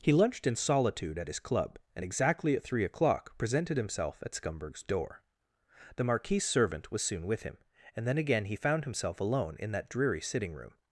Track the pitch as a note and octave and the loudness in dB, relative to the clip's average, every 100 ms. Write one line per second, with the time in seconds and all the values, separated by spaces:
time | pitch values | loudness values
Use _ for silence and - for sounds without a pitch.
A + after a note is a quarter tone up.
0 | - D3 A3+ - C3 A2+ - C#3 A#2+ - | 6 6 6 4 -2 0 2 4 4 0
1 | E2 D#2+ D2+ - - A2+ - - _ - | -6 -4 -6 -8 0 0 0 -8 _ -10
2 | F2+ - C3 E3 D#3 C#3 - A#2+ F#2+ - | -6 2 2 2 0 0 0 0 0 2
3 | C#3+ F#2+ - - A2+ C3+ E3 C#3+ G#2 - | 2 2 -4 -6 0 0 0 -2 -2 -2
4 | D#2 - - - E2+ D#2 D2+ - - F#2+ | -4 -4 -10 -6 -6 -6 -10 -10 -2 -2
5 | - - _ _ _ _ _ - - - | -2 -8 _ _ _ _ _ -20 -14 -2
6 | B2 A#2 - G3+ - C3+ G#2 D#2 - G#2 | 0 0 2 0 2 4 4 2 -4 -4
7 | - F#2 F2 A2 - - _ _ - - | -2 -4 -2 -2 -4 -10 _ _ -12 -6
8 | A#2 C#3+ D3 A2+ G2+ G#2 D3 D#3+ C#3 G#2+ | -2 0 2 0 0 -2 0 0 -2 -4
9 | F2+ E2+ G2+ C3+ E2 D#2 G#2 G2+ - A#2 | -4 -2 0 0 -2 -6 -4 -4 -4 0
10 | C#3 D#2+ - B2+ G2 D2 A#1 _ _ | 0 0 -2 -4 -4 -8 -14 _ _